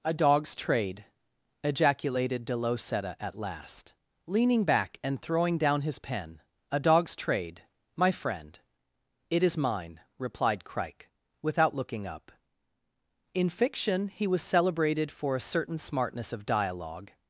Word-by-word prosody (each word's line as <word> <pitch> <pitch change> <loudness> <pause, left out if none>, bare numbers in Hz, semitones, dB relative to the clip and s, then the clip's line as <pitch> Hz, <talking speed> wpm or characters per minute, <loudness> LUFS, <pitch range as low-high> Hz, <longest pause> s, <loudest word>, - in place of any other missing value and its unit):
"A 160 +1 0
dog's 150 -1 +4
trade!" 100 -2 -1 0.6
ejaculated 130 -3 +2
De 125 +1 -2
Lloseta 115 -6 -2
at 100 -3 -6
last, 95 -7 -9 0.3
leaning 225 +4 +4
back - - +2
and 135 -1 -2
throwing 170 +1 +1
down 145 -2 +3
his 150 -2 -3
pen, 80 -5 -7 0.3
"a 145 - +2
dog's 165 +3 +5
trade, 85 0 -3 0.3
my 185 +2 +5
friend!" 85 - -5 0.7
"It 170 +1 +2
is 175 -3 +3
mine," 90 - -2 0.2
replied - - -1
Craik, - - -7 0.3
without 155 0 +3
looking 120 -6 -5
up. - - -11 1.0
In 180 -1 +2
fiction 200 - +1
he 205 +1 -3
was 185 -2 +2
celebrated 160 -3 +2
for 140 -3 -2
a - - -4
certain 165 +3 -2
smartness 125 -6 -3
of 105 -3 -8
dialogue. 90 -4 -2
140 Hz, 135 wpm, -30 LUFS, 105-165 Hz, 1.0 s, dog's